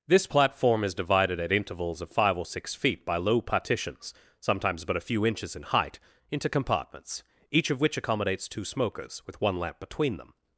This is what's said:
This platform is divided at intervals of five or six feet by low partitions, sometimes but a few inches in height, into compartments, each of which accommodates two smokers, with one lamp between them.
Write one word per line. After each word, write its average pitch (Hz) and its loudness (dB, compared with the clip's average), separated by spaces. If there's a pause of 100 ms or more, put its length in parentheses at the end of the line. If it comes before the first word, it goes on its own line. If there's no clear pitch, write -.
This 190 6
platform 127 4
is 95 0
divided 92 2
at 85 0
intervals 87 0
of 82 -8
five 101 2
or 85 -4
six - -10
feet - -2
by 85 0
low 107 2
partitions, - -4 (260)
sometimes 95 -2
but 90 -2
a 87 -2
few 110 0
inches 110 -2
in 76 -12
height, - 0 (320)
into 151 -4
compartments, - -4 (280)
each 156 2
of 131 0
which 143 2
accommodates 104 -2
two 104 -8
smokers, 98 -4
with - -12
one 95 2
lamp 85 -6
between 135 -4
them. 64 -18 (240)